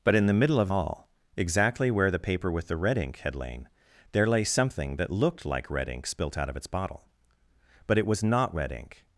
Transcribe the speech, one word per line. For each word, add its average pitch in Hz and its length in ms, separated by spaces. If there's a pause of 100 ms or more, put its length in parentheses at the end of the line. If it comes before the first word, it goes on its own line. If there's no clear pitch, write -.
But 98 120
in 104 100
the 101 80
middle 135 260
of 98 120
all, 95 380 (280)
exactly 101 540
where 95 200
the 90 80
paper 92 320
with 82 160
the 82 100
red 107 220
ink 69 200
had 71 160
lain, 62 340 (440)
there 107 140
lay 113 180
something 76 520
that 85 140
looked 135 340
like 67 260
red 67 180
ink 64 180
spilt 76 300
out 71 120
of 65 80
its 69 100
bottle. - 380 (840)
But 107 120
it 101 80
was 107 160
not 120 300
red 76 200
ink. - 320 (120)